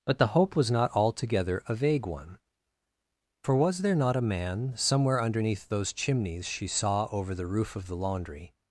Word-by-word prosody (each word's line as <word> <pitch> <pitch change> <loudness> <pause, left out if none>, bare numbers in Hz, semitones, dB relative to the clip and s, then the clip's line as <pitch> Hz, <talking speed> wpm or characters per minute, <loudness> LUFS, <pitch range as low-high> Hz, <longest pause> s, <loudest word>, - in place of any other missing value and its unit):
But 135 -1 +1
the - - +6
hope 180 +3 +3
was 140 -7 +3
not 120 +1 +2
altogether 105 -3 +1
a 115 - -2
vague 145 +1 +1
one; 85 +1 -10 1.0
for 135 - +2
was 175 +7 +3
there 200 0 +2
not 130 -5 +2
a 130 - +1
man 105 +4 -2
somewhere 130 +1 +3
underneath 110 -3 -2
those 100 -2 -2
chimneys 100 - -2
she 100 - -4
saw 100 +2 +1
over 95 -2 -4
the 90 -1 -6
roof 110 +4 -2
of 100 -3 -8
the 90 - -7
laundry? 90 -3 -6
110 Hz, 185 wpm, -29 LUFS, 95-130 Hz, 1.0 s, the